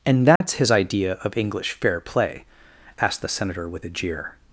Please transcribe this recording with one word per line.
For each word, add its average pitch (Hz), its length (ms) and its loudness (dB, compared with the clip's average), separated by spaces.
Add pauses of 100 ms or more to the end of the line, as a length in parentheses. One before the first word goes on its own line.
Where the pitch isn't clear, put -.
"And 131 220 6
that's 175 260 4
his 117 180 2
idea 95 520 2
of 104 140 -2
English 104 360 -4
fair 90 260 0
play?" - 460 -4 (540)
asked - 220 0
the - 60 -8
Senator 87 420 -6
with 87 160 -10
a 87 60 -10
jeer. 85 480 -8 (160)